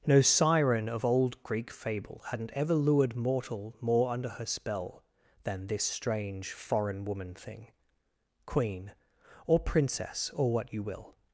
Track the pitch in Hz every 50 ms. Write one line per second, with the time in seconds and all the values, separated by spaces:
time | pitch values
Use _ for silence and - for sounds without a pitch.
0 | - 151 139 139 131 - - - 165 156 165 160 147 131 120 113 110 113 117 113
1 | 131 120 120 131 131 127 123 _ _ - 113 113 117 - - - - 113 110 101
2 | - - - - - - - 110 113 117 - 135 151 160 170 151 143 147 147 143
3 | 135 123 113 120 117 123 131 131 - - 123 101 101 113 - - 123 117 117 117
4 | 123 123 120 127 127 120 101 - 117 - - - _ 117 107 95 90 95 - -
5 | _ _ _ _ _ _ _ _ _ 113 98 92 95 98 110 104 - - - -
6 | - 123 110 107 104 101 98 95 95 - - - - - 123 107 104 101 98 98
7 | 101 101 101 98 90 90 92 - - 107 107 104 110 - _ _ _ _ _ _
8 | _ _ _ _ _ _ _ _ _ - - 151 123 107 95 90 95 98 - _
9 | _ _ _ _ _ - - - - - 160 165 160 - - 165 143 131 - -
10 | - - - - - - - - 139 120 117 117 110 - - 107 101 104 92 -
11 | - - - _ _ _